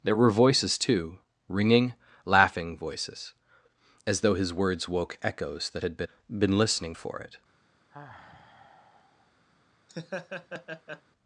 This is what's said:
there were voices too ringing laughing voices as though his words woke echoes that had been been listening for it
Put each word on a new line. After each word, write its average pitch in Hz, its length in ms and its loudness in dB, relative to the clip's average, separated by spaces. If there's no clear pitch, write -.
there 107 120 2
were 117 160 6
voices 117 480 4
too 87 380 -2
ringing 117 460 2
laughing 90 500 4
voices - 580 -12
as 104 140 -2
though 104 120 4
his 90 200 -2
words 92 360 -2
woke 87 320 -4
echoes - 480 -6
that - 160 -8
had 85 160 -6
been 87 100 -6
been 101 280 2
listening 87 380 0
for - 260 -12
it - 200 -18